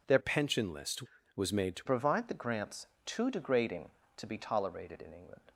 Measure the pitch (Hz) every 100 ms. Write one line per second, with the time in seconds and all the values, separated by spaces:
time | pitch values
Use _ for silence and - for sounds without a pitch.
0 | - 135 - 151 147 - 101 73 69 -
1 | - - _ - 90 104 92 90 - 127
2 | 143 185 233 165 120 110 101 - - _
3 | - - 247 208 - 127 113 87 76 _
4 | _ - 110 110 - 110 95 87 87 82
5 | - 82 90 - -